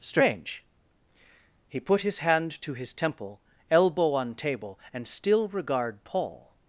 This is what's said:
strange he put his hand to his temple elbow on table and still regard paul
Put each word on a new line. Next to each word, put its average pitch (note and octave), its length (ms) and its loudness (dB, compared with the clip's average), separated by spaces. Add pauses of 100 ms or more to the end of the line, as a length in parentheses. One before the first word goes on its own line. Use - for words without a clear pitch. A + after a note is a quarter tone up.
strange C#3 640 0 (1000)
he - 120 -8
put G3 220 0
his G3+ 160 -2
hand D#3+ 440 0
to D3 120 -6
his B2 200 -6
temple G#2 480 -4 (280)
elbow E3 440 4
on B2 200 -2
table A2+ 460 -6 (120)
and B2 140 -8
still G#3+ 420 2
regard B2+ 560 -4
paul F#2 520 -6 (120)